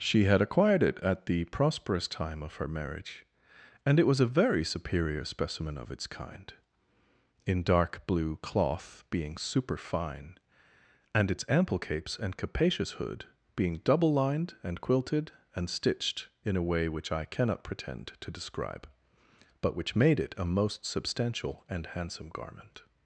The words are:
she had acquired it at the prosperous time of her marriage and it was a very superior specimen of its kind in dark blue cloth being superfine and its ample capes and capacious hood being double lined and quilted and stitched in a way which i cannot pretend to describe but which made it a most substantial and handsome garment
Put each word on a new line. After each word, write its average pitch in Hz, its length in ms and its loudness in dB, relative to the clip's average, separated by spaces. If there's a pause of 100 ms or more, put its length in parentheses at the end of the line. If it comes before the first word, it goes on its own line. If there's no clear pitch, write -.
she 107 200 6
had 98 180 8
acquired 190 400 4
it 82 220 4
at 92 240 0
the 85 180 2
prosperous 117 600 0
time 78 340 -6
of 76 140 -10
her 69 120 -4
marriage 78 560 -8 (640)
and 143 140 6
it 120 80 6
was 135 120 4
a 127 160 4
very 160 300 4
superior 80 580 -2
specimen - 540 -6
of 60 140 -12
its - 160 -10
kind - 440 -14 (960)
in 90 160 2
dark 85 460 4
blue 80 300 0
cloth - 760 -2
being 80 260 -4
superfine 82 1040 -4 (760)
and 107 160 4
its 92 180 -2
ample 147 300 4
capes - 400 -4
and 98 180 -4
capacious - 580 0
hood - 320 -6 (300)
being 87 280 2
double 156 280 4
lined 147 520 0
and 87 180 -4
quilted 131 520 0 (220)
and 87 140 -2
stitched - 600 -2 (140)
in 101 120 0
a 87 120 2
way 82 220 2
which 78 220 -6
i 80 140 -2
cannot - 380 -2
pretend - 580 -10
to - 100 -10
describe - 580 -8 (720)
but 90 140 2
which - 200 -4
made 131 240 6
it 73 160 -4
a 92 100 -4
most 98 380 0
substantial - 880 -4
and 85 160 -6
handsome 85 440 -8
garment - 520 -14 (240)